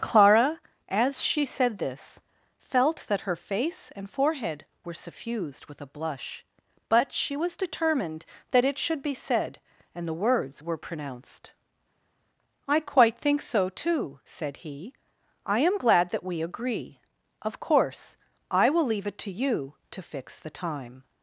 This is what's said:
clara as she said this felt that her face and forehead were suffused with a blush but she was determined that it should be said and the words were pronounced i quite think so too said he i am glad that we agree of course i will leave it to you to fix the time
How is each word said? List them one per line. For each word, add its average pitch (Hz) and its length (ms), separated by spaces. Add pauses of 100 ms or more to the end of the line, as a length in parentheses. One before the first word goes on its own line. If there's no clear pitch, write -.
clara 220 580 (300)
as 240 340
she 294 220
said 247 320
this 143 420 (400)
felt 269 480
that 202 140
her 180 140
face 247 600
and 196 140
forehead 262 560 (180)
were 170 120
suffused 185 720
with 147 120
a 143 60
blush 147 580 (460)
but 240 220
she - 260
was 339 180
determined 262 720 (240)
that 247 160
it 269 140
should 285 240
be 285 100
said 185 460 (340)
and 170 140
the 165 120
words 180 440
were 160 160
pronounced 143 720 (1160)
i 294 120
quite 240 380
think 285 220
so 185 300
too 208 560
said 143 320
he 151 360 (520)
i 214 140
am 359 180
glad 190 320
that - 140
we 175 180
agree 170 580 (400)
of - 180
course - 600 (320)
i 196 180
will 320 160
leave 214 220
it 202 140
to 196 120
you 180 440 (160)
to 185 100
fix - 360
the - 140
time 131 520 (200)